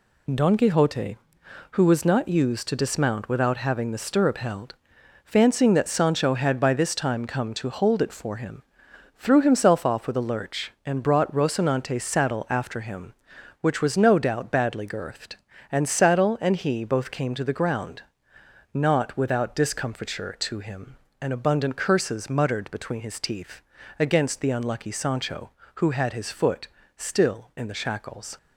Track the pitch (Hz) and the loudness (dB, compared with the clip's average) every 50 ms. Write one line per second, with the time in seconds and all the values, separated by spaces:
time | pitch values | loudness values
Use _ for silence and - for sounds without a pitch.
0 | _ _ _ _ _ - 135 123 147 170 208 214 240 226 165 160 147 143 - 127 | _ _ _ _ _ -6 0 2 4 2 4 4 4 4 6 4 4 4 2 -4
1 | 107 104 113 - _ _ _ _ _ - - - - _ - - 185 170 170 156 | -6 -6 -8 -14 _ _ _ _ _ -20 -20 -20 -20 _ 2 4 6 6 6 4
2 | - 170 180 240 294 - 175 170 139 123 120 113 - - 143 127 139 131 - - | 4 2 2 2 2 0 2 2 2 2 0 -4 -4 -6 -2 -2 -2 -2 0 0
3 | 147 127 110 107 101 - 123 123 127 123 127 120 120 135 131 117 117 117 113 110 | 0 0 0 -2 -4 -4 0 0 2 0 0 0 -2 -2 -2 -2 -2 -4 -4 -6
4 | - - - 196 196 151 117 - 127 120 104 98 110 - - _ _ _ _ _ | -8 -2 0 2 2 2 0 -2 -6 -6 -6 -8 -12 -16 -18 _ _ _ _ _
5 | _ - _ - _ _ - 214 226 247 240 - 262 226 196 156 - - - - | _ -20 _ -20 _ _ 4 6 6 6 6 6 6 6 6 6 4 0 0 2
6 | 170 160 160 - - 135 131 123 139 139 131 127 139 135 131 127 165 165 - - | 2 2 2 2 0 0 0 2 0 0 2 2 2 2 2 2 0 -2 -2 -4
7 | - 139 120 117 117 113 - 135 120 110 110 - - 127 - - 196 214 226 202 | -2 -2 -2 -2 -4 -4 -4 -4 -4 -4 -6 -6 -6 -8 -2 0 0 2 2 0
8 | 143 - - - - 113 104 110 117 95 - 135 _ _ _ _ _ _ - - | -2 -4 -4 -10 -8 -8 -8 -8 -8 -12 -12 -16 _ _ _ _ _ _ -20 -20
9 | - _ _ _ - 226 262 294 269 294 262 - - 196 170 - - 131 113 113 | -20 _ _ _ 2 4 6 6 6 6 4 6 6 4 4 6 2 -2 -2 0
10 | - - 117 127 120 117 117 107 101 - - - - - _ _ _ 143 139 135 | -4 -4 -4 -2 -2 -2 -4 -6 -6 -8 -10 -10 -10 -10 _ _ _ -6 -6 -2
11 | 117 147 147 147 156 - - 143 143 156 - - 180 156 135 131 - - 127 123 | 2 2 2 2 2 0 0 0 0 0 0 0 0 2 2 0 -2 -4 -4 -4
12 | - - - 160 139 127 120 110 - - 127 123 123 - - 117 110 120 101 92 | -4 -2 0 0 2 2 0 -4 -4 -2 -2 -2 -2 -4 -8 -10 -8 -8 -10 -10
13 | 90 98 _ _ _ _ - - - - _ _ - 160 151 - 151 147 - 190 | -12 -16 _ _ _ _ -20 -20 -20 -20 _ _ -2 -2 0 0 -2 0 2 6
14 | 208 226 214 165 139 131 110 117 - - - 131 123 117 - 104 107 101 - 110 | 6 6 6 6 4 0 -2 -2 -4 -2 0 0 0 0 -2 -6 -8 -8 -8 -8
15 | - 80 - - - - - _ _ _ _ - - _ - 139 151 139 - - | -8 -10 -12 -16 -18 -20 -20 _ _ _ _ -20 -12 _ -2 -2 0 0 2 4
16 | 190 170 175 175 190 208 226 - - 180 196 170 - 151 123 113 113 110 135 131 | 4 6 6 4 2 0 0 -2 0 0 0 0 0 -4 -2 -2 -2 -2 -2 -2
17 | 127 - - - 139 127 123 131 131 131 135 - 170 175 147 110 92 85 82 - | -2 -4 -8 -6 -6 -4 -4 -4 -4 -4 -2 -2 -2 -2 -2 -4 -6 -10 -14 -18
18 | - _ _ _ _ _ _ - _ _ _ - _ _ _ 143 147 156 151 131 | -20 _ _ _ _ _ _ -20 _ _ _ -20 _ _ _ 0 2 4 4 2
19 | 113 - - - 135 127 131 120 120 110 - - 151 143 - - - 117 110 - | 0 -2 -2 -4 -2 0 0 -2 -2 -4 0 -2 -2 0 0 -6 -6 -8 -6 -8
20 | 110 - - - 98 95 - _ - - 117 104 98 107 98 95 - 131 131 _ | -10 -8 -8 -8 -8 -10 -8 _ -8 -8 -8 -10 -10 -12 -14 -14 -14 -18 -20 _
21 | _ _ _ _ 143 135 131 120 120 151 147 147 135 135 131 - - - 190 185 | _ _ _ _ -6 -6 -6 0 2 2 2 2 0 -2 -4 -4 0 2 2 2
22 | - - 117 110 - - 135 143 147 139 123 104 98 - - 107 - - 123 113 | 2 -4 -6 -8 -6 -2 0 0 2 2 0 -4 -6 -8 -12 -12 -8 -8 -8 -8
23 | 110 113 - - - - 113 95 87 - - - _ _ _ - - - - - | -8 -10 -10 -10 -8 -8 -8 -8 -10 -16 -18 -20 _ _ _ -20 -20 -20 -2 -2
24 | 156 135 170 165 147 135 - - - 135 127 120 117 120 113 - - 107 104 - | 0 2 2 2 2 0 -4 -2 -2 -2 -2 -2 -2 -4 -6 -6 -8 -10 -10 -4
25 | - 143 131 127 - - - - 127 - _ _ - - _ - 175 160 131 131 | -2 -2 -2 -2 -4 -6 -8 -10 -12 -16 _ _ -20 -20 _ -2 -2 0 0 0
26 | 135 120 107 117 104 - - - 165 131 101 - - - _ _ _ _ _ _ | -2 -2 -4 -8 -10 -10 -4 0 0 0 0 0 -12 -20 _ _ _ _ _ _
27 | - - - - 180 123 95 90 - _ _ - 123 104 101 - - 127 107 104 | -12 -4 2 2 2 2 2 -4 -14 _ _ -10 -10 -8 -8 -6 -4 -4 -4 -4
28 | - - - - - - - _ _ _ _ | -8 -14 -16 -14 -14 -16 -16 _ _ _ _